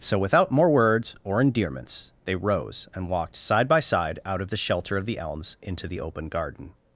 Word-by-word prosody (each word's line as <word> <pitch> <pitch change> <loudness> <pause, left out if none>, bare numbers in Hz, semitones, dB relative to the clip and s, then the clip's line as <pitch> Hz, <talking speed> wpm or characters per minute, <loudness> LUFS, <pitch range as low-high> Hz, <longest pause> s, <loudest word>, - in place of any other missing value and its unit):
So 105 - +1
without 95 - +4
more 155 +6 +5
words 115 -4 +4
or 100 +3 -1
endearments 105 - 0
they 95 - -1
rose 95 +1 -2
and 95 -1 -7
walked 85 -1 -3
side 115 +3 +3
by 160 +2 +5
side 85 - +1
out 95 0 -3
of 95 - -7
the 110 - -4
shelter 90 0 0
of 95 - -4
the 115 -1 -4
elms 80 +1 -8
into 90 -4 -7
the 85 -1 -8
open 80 -1 -9
garden. - - -7
95 Hz, 205 wpm, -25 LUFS, 85-115 Hz, -, more